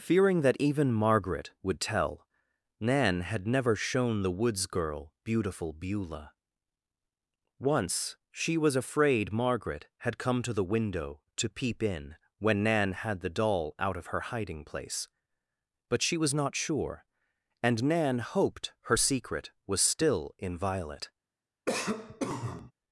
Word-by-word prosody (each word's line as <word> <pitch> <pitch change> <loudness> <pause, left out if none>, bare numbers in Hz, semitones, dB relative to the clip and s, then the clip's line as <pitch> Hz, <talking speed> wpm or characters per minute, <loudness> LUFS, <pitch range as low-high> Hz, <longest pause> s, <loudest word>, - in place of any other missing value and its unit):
Fearing 185 0 +5
that 130 -3 +5
even 145 -1 +3
Margaret 110 -4 +2
would - - -2
tell, - - -1 0.5
Nan 115 -7 +3
had 95 +2 -5
never 120 -1 +3
shown 115 -2 0
the 95 - +1
woods 100 0 +1
girl 80 -5 -5
Beautiful 100 -8 -2
Beulah. 80 -3 -7 1.3
Once - - +1
she 165 0 0
was 155 -3 +4
afraid 130 -4 +3
Margaret 120 0 -1
had - - -3
come 125 -1 0
to 120 0 -3
the - - +1
window 95 -8 -2
to - - 0
peep 115 -4 -4
in 80 -9 -3 0.2
when 105 -1 +3
Nan 105 -3 +3
had 105 -1 -4
the 90 - -4
doll 95 -5 0
out 95 -1 -1
of 85 -2 -10
her - - -4
hiding 95 -11 -6
place; - - -5 0.8
but 120 -1 0
she 170 - +3
was 155 -3 +3
not 145 -3 0
sure, - - -2 0.6
and 120 0 +3
Nan 145 -3 +3
hoped 120 0 -1
her - - +4
secret 135 -4 +2 0.2
was - - +2
still - - +4
inviolate. 90 -5 -5
110 Hz, 135 wpm, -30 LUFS, 95-125 Hz, 1.3 s, Fearing